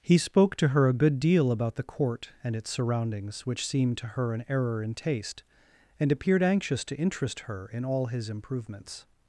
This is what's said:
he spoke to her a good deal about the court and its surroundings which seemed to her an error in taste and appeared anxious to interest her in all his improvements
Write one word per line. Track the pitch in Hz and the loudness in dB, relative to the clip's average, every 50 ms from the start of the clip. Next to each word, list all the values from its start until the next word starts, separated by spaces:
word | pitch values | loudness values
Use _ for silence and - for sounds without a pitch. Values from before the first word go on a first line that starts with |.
he | _ - 175 | _ 6 4
spoke | 165 - - _ 185 196 196 - | 4 4 4 _ 4 4 4 4
to | - 170 139 | 2 2 4
her | 131 147 135 | 4 6 4
a | 131 123 | 4 4
good | 117 143 156 143 127 | 4 4 2 2 2
deal | 135 160 180 175 143 127 | 2 4 4 6 4 4
about | 120 107 120 113 - | 2 0 -2 -4 -4
the | - 113 | -6 -12
court | - - - 147 123 117 - - - - _ - | -10 -2 -2 0 0 0 -4 -10 -20 -20 _ -6
and | 123 113 | -4 -4
its | 110 - - | -4 -6 -6
surroundings | - - 123 117 120 117 117 113 107 104 98 104 104 - | -4 -2 0 0 0 0 0 -2 -4 -6 -8 -10 -10 -8
which | - 127 120 - - | -6 -6 -4 -4 -4
seemed | - - 139 131 123 120 | -2 0 2 2 2 0
to | - - | -2 -6
her | 110 - 131 123 117 113 | -8 -4 -4 -2 -2 -2
an | 113 120 | -4 -4
error | - 139 135 127 120 117 110 | -2 -2 0 0 0 -2 -2
in | 107 110 113 | -4 -4 -6
taste | - - 165 143 110 101 - - - _ _ _ _ _ _ _ _ _ _ _ _ | -4 -4 -4 -4 -2 -4 -10 -14 -16 _ _ _ _ _ _ _ _ _ _ _ _
and | 151 139 | 2 2
appeared | 147 - - 190 190 185 | 2 2 2 2 4 4
anxious | 185 180 196 202 - - 139 - - | 4 4 2 2 0 -2 -4 -4 -4
to | - 139 | -8 -6
interest | 120 160 190 - - 139 123 - - | -2 -2 -2 0 -2 -4 -4 -6 -8
her | - - 107 95 95 - | -10 -10 -8 -8 -10 -8
in | 113 120 123 | -8 -6 -4
all | 131 135 131 131 | -2 -2 -2 -2
his | 117 123 123 107 107 | -2 -4 -6 -6 -6
improvements | 107 107 - - 135 123 110 - 104 98 - - - - - _ _ _ _ | -8 -10 -6 -6 -6 -6 -6 -8 -14 -14 -14 -16 -16 -18 -18 _ _ _ _